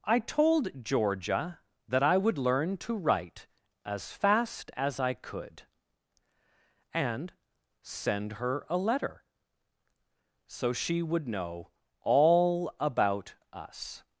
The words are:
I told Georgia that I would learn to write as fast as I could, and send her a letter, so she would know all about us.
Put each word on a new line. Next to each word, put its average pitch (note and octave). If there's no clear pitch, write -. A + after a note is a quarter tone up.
I A3+
told D4+
Georgia G#2+
that B2+
I D#3
would F#3+
learn C#3
to -
write G#2+
as G2+
fast -
as C3+
I B2+
could, D#2+
and C#3
send G#2
her B2
a F3+
letter, G#3+
so -
she E3+
would D#3+
know F2
all E3+
about A2
us. -